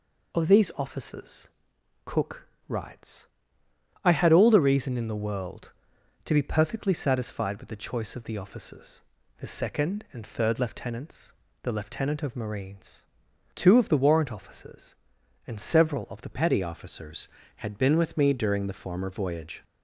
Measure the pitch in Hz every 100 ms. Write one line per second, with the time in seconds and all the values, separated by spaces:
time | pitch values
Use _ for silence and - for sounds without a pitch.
0 | _ _ _ 170 160 208 208 - 135 -
1 | - - - - - _ _ _ _ _
2 | - - - - - _ - 107 - -
3 | - - - _ _ _ _ _ _ _
4 | 196 156 170 170 226 214 139 139 131 123
5 | 113 107 104 101 92 98 - _ _ _
6 | _ _ - 151 143 - 160 - 202 180
7 | 143 131 123 - 101 104 117 107 - 120
8 | 110 127 117 107 92 110 - 92 - -
9 | _ _ _ _ - - 117 - 151 208
10 | - 120 107 - 113 117 123 - 123 117
11 | 147 - - _ _ _ 131 107 - -
12 | 139 151 143 123 110 104 95 98 - -
13 | _ _ _ _ _ - 175 240 - 139
14 | 139 160 151 104 - - - - - -
15 | _ _ _ _ - 110 - 160 160 139
16 | 98 104 110 - 160 120 87 78 - -
17 | 78 78 - - - _ 107 101 135 160
18 | 165 - 143 131 104 101 98 - 92 90
19 | 95 98 92 85 78 - _ _